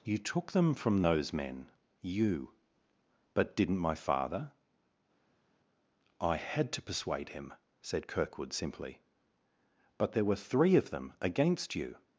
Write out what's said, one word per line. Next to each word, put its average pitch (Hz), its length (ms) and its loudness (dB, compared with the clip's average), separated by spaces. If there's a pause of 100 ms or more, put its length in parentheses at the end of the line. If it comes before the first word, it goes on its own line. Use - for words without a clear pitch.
"You 104 140 0
took - 340 -4
them 175 220 4
from 98 300 2
those 82 320 4
men? 65 360 -6 (320)
you! 92 520 -2 (800)
But - 240 0
didn't 92 260 2
my 80 120 0
father?" 78 580 -2 (1700)
"I 85 180 2
had - 340 -4
to - 100 -8
persuade 73 460 -6
him," 71 260 -12 (280)
said - 260 -4
Kirkwood 71 440 -2
simply. 69 480 -8 (960)
"But - 180 0
there 107 100 4
were 101 100 4
three 156 400 4
of 143 160 4
them 67 300 -8
against 147 560 0
you!" 64 220 -6 (200)